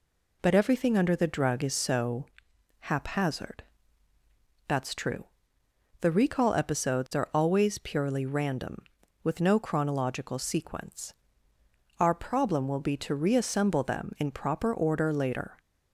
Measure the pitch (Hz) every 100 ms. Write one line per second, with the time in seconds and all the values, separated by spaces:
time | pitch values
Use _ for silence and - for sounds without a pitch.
0 | _ _ _ _ 180 185 214 254 254 214
1 | 180 170 165 151 131 123 139 - - 127
2 | 120 120 139 _ _ _ _ _ - 147
3 | - - 180 - - - - _ _ _
4 | _ _ _ _ _ _ - 143 - -
5 | - - - _ _ _ _ _ _ _
6 | 170 165 277 - 233 - - 147 143 127
7 | 131 151 - 151 160 196 208 - - 151
8 | 139 135 131 143 143 131 - - - _
9 | _ _ - - 175 214 - 156 143 139
10 | 127 127 - 127 - 160 - - - -
11 | - _ _ _ _ _ _ _ _ _
12 | 170 165 - 254 262 151 135 139 147 143
13 | - 143 170 247 - 202 202 160 123 -
14 | - - 147 - 143 156 226 - 156 156
15 | 156 147 131 120 - - _ _ _